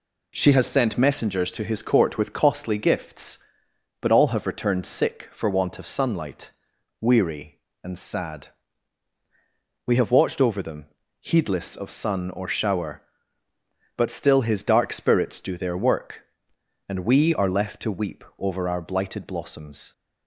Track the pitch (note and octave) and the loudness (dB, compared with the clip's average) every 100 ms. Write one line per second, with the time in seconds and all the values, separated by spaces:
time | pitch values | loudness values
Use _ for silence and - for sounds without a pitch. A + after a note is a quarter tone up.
0 | _ _ _ - D3 C3+ B2 C#3 A#2 G#2+ | _ _ _ 2 4 6 4 2 2 2
1 | C3+ C#3 A2 F#2+ F2+ - G#2 A2 - C3+ | 0 2 -2 -2 -4 -4 -4 -4 2 2
2 | G#2 - G#2 - D3 - - G#2 E3 C3 | 2 0 -4 2 0 0 -4 -2 0 0
3 | - - - - _ _ _ _ _ _ | -4 -2 -2 -2 _ _ _ _ _ _
4 | - A2+ C#3 A2 G2 - G#2+ F#2 F2 - | 2 4 4 0 -4 -4 -2 -2 -2 0
5 | - - - - G#2+ F#2+ F#2 - - - | -2 -4 -20 -4 -2 0 -2 -4 -2 0
6 | C3+ F#2 D#2 - - _ _ _ _ _ | 0 -2 -8 -12 -18 _ _ _ _ _
7 | A2+ B2 F2 D2+ D#2 _ _ _ F#2 F2+ | 2 4 2 -4 -12 _ _ _ -8 -2
8 | - G2+ E2+ D2+ - _ _ _ _ _ | 0 -2 -4 -10 -16 _ _ _ _ _
9 | _ _ _ _ _ _ _ _ - A#2+ | _ _ _ _ _ _ _ _ 0 2
10 | A2+ B2+ D#3+ - B2+ G2+ E2 D2+ D2 _ | 4 4 4 2 0 0 -8 -12 -16 _
11 | _ _ - E3 A#2+ F2+ - - G2 - | _ _ 0 0 2 -2 -2 -4 -4 -2
12 | A2 F#2+ F2+ - F#2 - G#2+ F#2 D#2+ D2 | -2 -2 -4 -8 -4 -2 0 -2 -4 -10
13 | _ _ _ _ _ _ _ _ _ - | _ _ _ _ _ _ _ _ _ -4
14 | A#2 - C#3+ C3+ A2+ G#2+ - A2+ G2+ - | 0 2 4 4 4 0 4 2 2 -2
15 | - G#2 E2+ - - F2 F2+ F2+ A#2+ G2+ | 2 2 2 -6 -8 -4 -4 0 0 0
16 | - - _ _ _ _ _ _ - F#2+ | -4 -20 _ _ _ _ _ _ -8 -4
17 | F#2 C3+ D#3+ D#3 F#2+ G2 G#2 - A2+ F#2 | 2 4 4 2 0 0 -2 -4 -6 -4
18 | G#2 - - _ G2 F2+ F2+ F2+ E2+ F#2+ | -6 -8 -20 _ -6 -2 -4 -4 -2 -4
19 | G2 G#2 - F2+ D#2+ - D2+ C#2+ - _ | -4 -8 -6 -8 -8 -12 -10 -10 -10 _
20 | _ _ | _ _